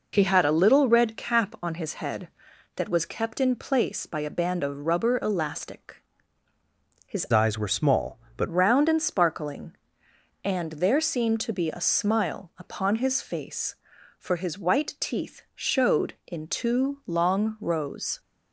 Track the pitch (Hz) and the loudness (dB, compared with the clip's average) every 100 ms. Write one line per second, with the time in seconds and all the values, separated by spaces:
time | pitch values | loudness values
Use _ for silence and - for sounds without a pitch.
0 | _ - 185 190 156 156 196 277 262 233 | _ 2 4 4 4 6 6 6 6 4
1 | 233 220 - 233 208 - 170 160 160 - | 4 -2 -2 0 -2 -6 -6 -4 -6 -6
2 | 151 107 - _ - - _ - 180 170 | -6 -6 -10 _ -20 -20 _ -6 0 0
3 | 196 - 226 - 262 247 - 262 185 - | -2 -4 -4 0 0 0 0 0 0 -4
4 | - 156 151 151 175 180 143 139 147 175 | -6 -4 -2 -2 0 0 -2 -2 0 2
5 | 226 247 214 190 151 156 - - - - | 2 0 0 0 -2 -6 -12 -14 -18 -20
6 | _ _ _ _ _ _ _ _ _ _ | _ _ _ _ _ _ _ _ _ _
7 | _ 180 - 113 110 107 104 - 147 110 | _ -6 2 2 4 0 -4 0 2 2
8 | 62 - - - 90 165 190 262 302 320 | 0 -12 -20 -4 0 2 4 4 2 0
9 | - - 170 - 147 143 156 _ _ _ | -2 0 0 0 -8 -8 -12 _ _ _
10 | _ _ _ _ 202 185 165 151 180 285 | _ _ _ _ -4 -2 -4 -2 0 2
11 | - 254 226 220 - 190 160 - - - | 0 0 0 0 -2 -2 -2 -2 -2 0
12 | 208 220 175 - - - - - 190 226 | 0 0 0 -4 -10 -18 -16 -2 0 2
13 | 262 254 - 165 - - - - _ - | 0 -2 -4 -6 -6 -8 -10 -10 _ -20
14 | - _ - 170 180 160 180 233 294 - | -20 _ -4 -2 -2 -2 0 0 0 -8
15 | - 220 156 - _ - - - 247 151 | -4 -4 -4 -10 _ -8 -4 0 2 2
16 | - - - 165 156 - 233 247 269 277 | 0 -6 -10 -10 -6 -4 0 0 0 -4
17 | - 170 175 196 214 214 180 165 143 - | -4 0 2 2 -2 -2 -2 -2 -2 -6
18 | - - _ _ _ | -8 -10 _ _ _